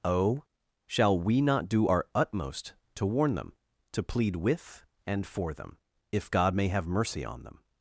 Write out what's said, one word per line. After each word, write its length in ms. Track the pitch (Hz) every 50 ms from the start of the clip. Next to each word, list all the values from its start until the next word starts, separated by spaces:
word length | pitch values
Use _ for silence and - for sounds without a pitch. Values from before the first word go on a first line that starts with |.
| -
Oh, 400 | 87 90 90 95 104 123 143 - _ _ _ _ _ _ _ _
shall 300 | _ - - 113 104 98
we 240 | 87 85 104 113 131
not 280 | 143 143 139 131 85 98
do 180 | 110 107 107
our 220 | - 90 87 - _ _
utmost 580 | - 156 - - 98 76 67 - - - - - _ _ _ _
to 100 | - 101
warn 300 | 98 110 135 151 147 110
them, 180 | 69 - - - _ _ _ _ _ _ _
to 120 | - - -
plead 320 | - - 120 117 104 87
with 500 | 85 82 113 156 175 - - - - - _ _ _ _
and 200 | - 101 98 95
for 280 | - - 104 90 80 76
them, 240 | - 50 50 85 _ _ _ _ _ _ _
if 180 | - 104 - -
God 260 | - 95 90 95 92
may 140 | 98 98
have 200 | 95 92 101 82
mercy 380 | 85 90 101 113 - - 78 64
on 180 | 53 60 60 62
them. 160 | - - - _ _ _ _